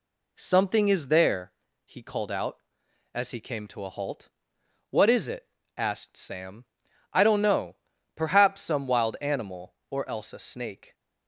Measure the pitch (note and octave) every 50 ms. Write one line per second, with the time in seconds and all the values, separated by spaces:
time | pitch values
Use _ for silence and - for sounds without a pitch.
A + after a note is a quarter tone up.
0 | _ _ _ _ _ _ _ - - - F#3 F#3 G3 F#3+ - A3 G#3 G3+ G3 E3+
1 | C#3+ B2+ D3+ E3 E3 C3+ G2+ F#2 F2+ _ _ _ _ _ _ _ _ _ - B2
2 | A#2 - - B2 G#2+ G2 G2+ F#2+ G2+ C3 - _ _ _ _ _ _ _ _ _
3 | _ _ _ B2 B2+ - - A#2 - - B2 G#2+ G#2 G#2 - A2+ G2 F#2+ - -
4 | G2 G2+ C#3+ _ - _ _ _ _ _ _ _ _ _ _ _ _ _ - D3+
5 | G3 G#3+ B3 A#3 D3 B2 G2+ - _ _ _ _ _ _ _ - A#2 G#2+ G#2 -
6 | - _ _ - - - G2+ F#2 F#2 F#2+ G2 A2+ B2+ _ _ _ _ _ _ _
7 | _ _ - E3 G3+ A3 G#3+ G3+ G#3 G#3 F#3 B2 F#2+ E2+ - _ _ _ _ _
8 | _ _ _ - D#3+ D3+ F3 G3+ G3+ F#3+ F#3+ - - - D#3 C#3+ C#3 B2+ B2 A#2+
9 | A2+ A2+ A2+ - C#3+ C#3+ D3 B2+ A2 G2 F#2 F2+ F2+ - _ _ _ _ C#3 C#3
10 | C3 - A#2+ A2 G#2 - - G#2 - - - B2 B2 A2 G2 _ - - _ _
11 | _ _ _ _ _